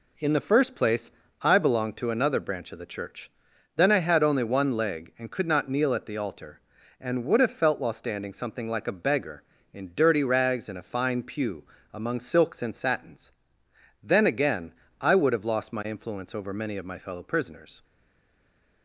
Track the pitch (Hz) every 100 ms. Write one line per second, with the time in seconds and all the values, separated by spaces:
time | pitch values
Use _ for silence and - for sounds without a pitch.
0 | _ _ 147 151 - 220 262 - 120 113
1 | - _ _ _ 151 190 156 117 110 107
2 | 120 113 143 123 90 92 - 73 87 -
3 | 87 - - _ _ _ _ - 190 208
4 | 165 165 151 143 113 131 143 113 110 82
5 | 85 - 117 - 170 151 135 139 147 120
6 | - 104 104 - 76 76 _ _ - _
7 | 127 127 120 233 254 - 156 143 123 -
8 | 120 104 101 - 117 - 113 113 117 92
9 | 135 147 80 76 _ _ _ 101 92 90
10 | 160 151 135 127 127 127 110 92 - 120
11 | 127 123 120 - 123 80 - - _ 107
12 | 113 120 - 170 165 - 117 - 131 123
13 | 85 73 - _ _ _ _ _ - _
14 | 104 190 208 113 143 104 82 _ _ _
15 | 143 190 139 117 107 110 - 113 107 107
16 | 117 101 92 110 98 101 107 98 90 90
17 | - 87 - 165 104 78 80 - _ _
18 | _ _ _ _ _ _ _ _